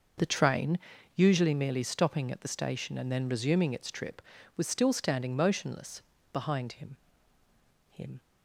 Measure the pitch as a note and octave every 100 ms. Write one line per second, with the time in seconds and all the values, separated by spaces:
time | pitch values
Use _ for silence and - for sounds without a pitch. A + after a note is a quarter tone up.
0 | _ - D#3 - D3 C3 C#3+ F3 - -
1 | - - F#3+ F3 E3 C#3+ C#3 C3 A#2+ -
2 | E3 D#3 B2+ - - - C3+ C3 - C3
3 | B2+ B2+ B2+ B2 B2+ F3 D#3+ A#2+ - -
4 | - - - - - - E3+ - B3 B3
5 | - C3 B2+ B2+ F3 G3 - - - -
6 | _ _ _ C#3 D3+ C#3+ A#2+ - - C#3
7 | _ _ _ _ _ _ _ _ _ -
8 | - C3 _ _